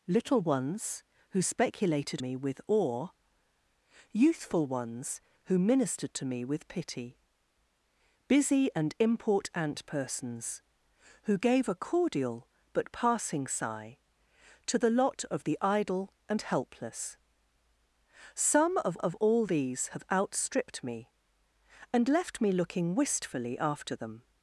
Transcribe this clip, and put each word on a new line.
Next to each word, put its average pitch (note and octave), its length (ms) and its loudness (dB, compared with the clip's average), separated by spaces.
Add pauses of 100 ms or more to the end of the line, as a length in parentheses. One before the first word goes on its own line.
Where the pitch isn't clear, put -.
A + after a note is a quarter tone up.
Little A3 340 2
ones D3+ 640 -2 (260)
who F3+ 140 0
speculated D#3 800 0
me B2+ 160 -6
with C3+ 320 -4
awe, D#3+ 400 0 (1040)
youthful G#3+ 560 4
ones A#2+ 520 -4 (260)
who F#3 120 2
ministered G3+ 560 2
to - 120 -6
me B2 180 -4
with C#3+ 240 -4
pity, B2+ 500 -10 (1080)
busy C4+ 480 6
and D#3 240 2
import A3 560 2
ant D3+ 320 -2
persons, B2 760 -6 (640)
who G#3 120 2
gave B3 320 2
a G3 60 -2
cordial C#3 760 0 (260)
but - 180 0
passing G#3 560 0
sigh A2 500 -6 (680)
to A#3+ 100 0
the A3+ 140 2
lot B3+ 400 2
of - 140 -4
the D3+ 140 0
idle G3 540 0 (160)
and G#3+ 140 -2
helpless; - 720 -6 (1200)
some E4+ 420 2
of F3 180 -2
of F3 200 -2
all A3+ 300 2
these C#3 440 -2
have - 200 -10
outstripped - 720 -2
me, A#2 300 -10 (800)
and A#3+ 160 4
left D#4+ 320 0
me G3+ 140 4
looking F3 420 0
wistfully C3 640 -2
after D3 380 -2
them. A2+ 260 -10 (200)